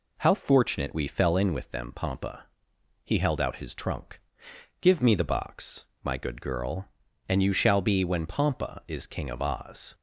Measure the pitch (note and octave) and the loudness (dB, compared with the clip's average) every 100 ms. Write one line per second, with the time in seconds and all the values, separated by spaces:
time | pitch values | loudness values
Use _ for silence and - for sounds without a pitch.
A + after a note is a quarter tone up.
0 | _ _ D#3 - - C3+ A#2+ - C#2+ D#2 | _ _ 2 2 4 4 4 0 -2 -2
1 | D2 - F2+ F2 G2+ C#2+ - A#1+ A#1+ - | -2 2 4 4 2 0 -4 -8 -8 -6
2 | D#2 C2 A1+ - - _ _ _ _ _ | -6 -4 -8 -10 -20 _ _ _ _ _
3 | - F#2+ F2+ D2+ C2 - C2 - G#2 B1+ | -2 0 2 0 -2 -4 -8 -6 -4 -4
4 | - - _ _ - - - _ F3 E3+ | -8 -20 _ _ -20 -20 -20 _ 2 4
5 | B2 F#2 D2 B1 - - - - - _ | 4 4 2 0 -2 -6 -4 -4 -10 _
6 | - C2 B1+ B1 C#2 B1+ B1 F2 - _ | -6 -4 -4 -6 -4 -4 -2 -4 -8 _
7 | _ _ - G2 G2 F#2+ A2+ G2+ G2 G2 | _ _ 0 2 4 4 4 4 4 2
8 | F2 F2 D#2+ - D3 C3 - - - D2+ | 2 0 -2 0 0 0 -6 -8 -8 -6
9 | - - C#2+ B1 C#2+ B1 - - - - | -4 -4 -4 -2 -2 -2 -6 -6 -6 -4